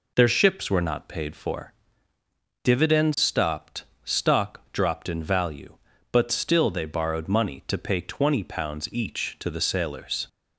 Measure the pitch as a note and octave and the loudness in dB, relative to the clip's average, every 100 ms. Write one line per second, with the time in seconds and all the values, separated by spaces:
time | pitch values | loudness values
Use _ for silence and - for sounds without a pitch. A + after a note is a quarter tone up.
0 | _ - A#2+ - G2+ - - F#2+ E2+ D2 | _ 4 4 6 2 2 0 0 2 -4
1 | - E2 D2+ - E2+ D#2 - _ _ _ | -6 -6 -6 -6 -6 -6 -10 _ _ _
2 | _ _ _ _ _ _ - B2 D3 D#3 | _ _ _ _ _ _ 2 4 4 4
3 | D#3 D3 - - F2 D#2 _ - - _ | 2 2 0 2 0 0 _ -20 -20 _
4 | - - - C3 G2 - _ - F2+ D#2+ | -6 -2 2 2 0 -8 _ 0 0 0
5 | - E2 D#2+ F#2+ E2+ D2 D2 - _ _ | -4 -4 0 0 0 -6 -16 -20 _ _
6 | _ A#2+ A#2+ - - E3+ B2 F2 D#2 D#2+ | _ 2 2 -4 0 2 2 0 -4 -2
7 | D#2+ D#2+ E2 G#2+ G#2 C2 - F#2 - F#2 | 0 -2 0 0 0 -4 -6 -6 -2 -4
8 | - - C#3+ C3+ - - D2+ D2+ - A#2+ | -4 -2 0 0 -4 -6 -4 -6 -6 -6
9 | A2 - - - F2 D#2 - F#2+ E2 C#2 | -6 -6 -10 -6 -6 -4 -2 -2 -4 -6
10 | - - - _ _ | -8 -8 -8 _ _